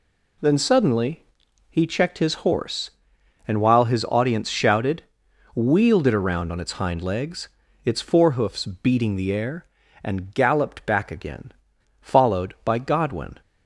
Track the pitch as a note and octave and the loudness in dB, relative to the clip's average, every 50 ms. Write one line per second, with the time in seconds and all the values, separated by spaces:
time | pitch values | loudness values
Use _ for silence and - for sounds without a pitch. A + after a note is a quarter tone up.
0 | _ _ _ _ _ _ _ _ - D3 D3 C#3+ - - B3+ C4 A3 D3+ A#2 A2+ | _ _ _ _ _ _ _ _ 2 2 2 2 2 2 2 4 4 2 2 2
1 | A#2 C3 E3 _ _ _ _ _ _ _ _ _ _ _ _ D#3+ E3 D#3+ - - | 0 -2 -4 _ _ _ _ _ _ _ _ _ _ _ _ 0 0 0 0 0
2 | F3+ F3 - - E3 D#3+ - - - F#3 - E2+ - - - - - - _ _ | 0 -2 0 -2 -2 -2 -2 -2 -2 0 0 0 -4 -8 -10 -10 -10 -12 _ _
3 | _ _ _ _ _ _ _ _ _ - G#2+ G#2+ G#2 A2 A2+ A#2+ B2 A2+ B2+ A2+ | _ _ _ _ _ _ _ _ _ -4 -2 2 4 6 6 6 6 4 0 -2
4 | G#2+ - - A#2+ B2 C3 A2+ A2 - - - - - A2+ G#2 A2 A#2 C3+ D#3+ E3 | -2 0 0 0 2 2 0 -2 -4 -6 -4 0 2 2 2 2 0 -2 -4 -4
5 | _ _ _ _ _ _ _ _ _ _ - A#2+ A2+ B2+ D3+ G3 A#3 A#3+ A3+ F#3 | _ _ _ _ _ _ _ _ _ _ -4 -2 2 2 4 4 4 4 4 4
6 | C#3 B2+ G#2+ G#2 F#2+ F#2+ F2 E2+ E2 E2 F2 F2 E2 - - - G2 F2+ E2+ E2 | 4 2 2 2 0 0 -2 -2 -2 -4 -6 -6 -8 -8 -6 -4 -4 -2 -2 -2
7 | F2 F#2 G2 A2+ C#3 D#3+ F3 - - - _ _ _ _ _ _ _ B2 A2+ - | -4 -4 -4 -4 -6 -8 -10 -14 -16 -16 _ _ _ _ _ _ _ -4 -4 -4
8 | - - - E3+ E3+ E3 C3 A#2+ A#2 - - - - G#2+ F#2+ - - B2+ B2+ A#2+ | -4 2 4 4 4 4 2 0 -4 -4 -4 -8 -12 -12 -12 -4 -2 0 0 0
9 | A#2 G#2+ G2+ F#2+ F#2+ F#2+ G2 G#2 A2 B2 D#3 F3 - _ _ _ _ _ _ - | 0 -2 -2 -2 -2 -2 -2 -4 -4 -6 -10 -12 -16 _ _ _ _ _ _ -12
10 | - G#2+ G2 F#2+ F#2+ F#2+ - - B2+ B2 D3 D3+ C#3 - - - _ - G#2+ G2 | -8 -6 -6 -6 -6 -6 -2 0 2 2 2 0 -2 -4 -6 -12 _ -2 -2 -2
11 | F2+ - E2+ - - D2+ C#2 - - - - _ _ _ _ _ _ _ _ _ | -2 -4 -12 -12 -10 -12 -12 -12 -18 -20 -20 _ _ _ _ _ _ _ _ _
12 | _ - - C3+ C3 A#2 G2+ F2+ F2+ G2 - _ _ A2+ A2+ A#2+ C3+ - D3 D#3+ | _ 2 4 4 4 4 0 -2 -4 -6 -10 _ _ -2 -2 -2 -2 -2 -2 -2
13 | E3 C#3 G#2+ D#2+ B1+ G1+ - - _ _ _ _ _ | -2 -4 -6 -10 -10 -12 -14 -20 _ _ _ _ _